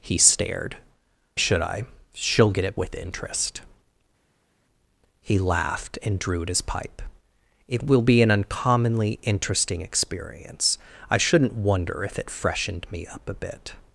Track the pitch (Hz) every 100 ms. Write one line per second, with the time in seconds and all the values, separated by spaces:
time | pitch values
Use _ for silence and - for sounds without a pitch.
0 | - 90 - - 92 90 - - _ _
1 | _ _ _ - - 90 85 104 127 -
2 | _ - - - 110 98 95 101 92 -
3 | 90 - - - - - - _ _ _
4 | _ _ _ _ _ _ _ _ _ _
5 | _ _ - 101 90 85 - - - -
6 | 113 95 - 87 82 90 - - - -
7 | - - _ _ _ _ _ 123 143 131
8 | 117 117 117 104 98 - 127 120 120 113
9 | 107 120 - 101 - 98 - 87 85 -
10 | - 92 - - - - - - - -
11 | - - - 170 127 113 101 95 87 -
12 | 98 - - - 92 - - 87 - 85
13 | 82 - - 95 90 - - - -